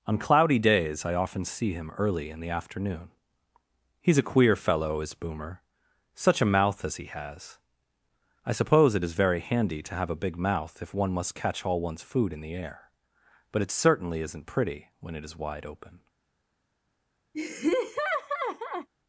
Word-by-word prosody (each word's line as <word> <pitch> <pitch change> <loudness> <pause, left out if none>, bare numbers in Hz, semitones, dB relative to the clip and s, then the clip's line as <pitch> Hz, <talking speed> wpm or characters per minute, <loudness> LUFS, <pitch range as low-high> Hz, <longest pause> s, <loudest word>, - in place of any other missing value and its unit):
On 110 0 +1
cloudy 150 +2 +6
days 85 -10 +3
I 85 - -1
often 95 +1 -2
see 95 +3 -3
him 80 -2 -9
early 85 -6 -2
in 80 - -13
the 85 +1 -8
afternoon. 85 +1 -5 0.9
He's 175 -4 +5
a 140 - +6
queer 125 -5 +6
fellow, 80 -3 0
is 75 0 -6
Boomer. 80 +1 -10 0.5
Such - - +3
a 105 - +4
mouth 100 +1 +3
as - - -3
he - - -10
has! 75 0 -12 0.8
I - - -4
suppose 155 -7 +6
it 90 -3 0
is 85 - -2
very 90 0 +2
handy 90 -7 -1
to - - -9
have 90 -1 -3
a 85 - -2
big 85 +1 -5
mouth 100 +3 -2
if - - -11
one 100 -1 0
must 90 0 -3
catch - - -4
all 90 -2 0
one's 85 -1 -6
food 120 -9 -1
in 75 - -10
the 80 +2 -9
air, 80 -6 -11 0.6
but 105 - 0
it 100 - -3
certainly 90 - +3
isn't 80 - -9
pretty - - -3
when 85 0 -11
it 75 0 -10
is 80 +2 -13
wide 75 -2 -8
open." 75 0 -16
90 Hz, 170 wpm, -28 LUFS, 80-100 Hz, 0.9 s, cloudy